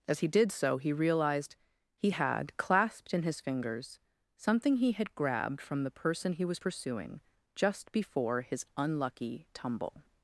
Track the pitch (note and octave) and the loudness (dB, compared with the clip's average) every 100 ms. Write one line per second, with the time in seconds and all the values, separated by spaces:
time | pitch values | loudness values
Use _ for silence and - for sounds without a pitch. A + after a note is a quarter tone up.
0 | - D3+ D#3+ G3+ A3 - C3+ C3 D3+ D3 | -2 0 4 6 4 2 0 2 0 2
1 | D#3+ E3 D3 C#3+ D3 - _ _ _ _ | 2 4 4 2 -4 -16 _ _ _ _
2 | G3+ F3+ C3+ A#2+ D3+ - - F#3+ A3 - | 0 2 0 0 -4 -6 4 4 4 -2
3 | - F3+ E3 D3+ - C3 A#2+ A2+ C3+ - | -4 -2 0 -4 -4 -4 -4 -6 -10 -18
4 | _ _ _ _ - A3+ D4 C4 B3 A3 | _ _ _ _ 2 2 2 2 2 0
5 | A3 - C#3+ A#2 - C#3 - C#3+ C3+ - | -4 -2 0 0 -2 -6 -6 -4 -4 -2
6 | D#3 E3 F#3 E3+ F3+ F3 F#3 - C3+ A2+ | -2 -2 -4 -2 -4 -2 -6 -6 -6 -6
7 | D2+ - _ _ _ - G3 G3 - A3 | -6 -12 _ _ _ 0 0 0 -4 -4
8 | G3 C#3+ A#2 B2 B2+ C3 - - D3 D#3 | -2 -2 0 -2 -2 -6 -6 -4 -2 0
9 | C3 - A#2 B2 - - B2+ A#2 G2 - | -2 -4 -8 -8 -14 -8 -6 -4 -6 -8
10 | _ _ | _ _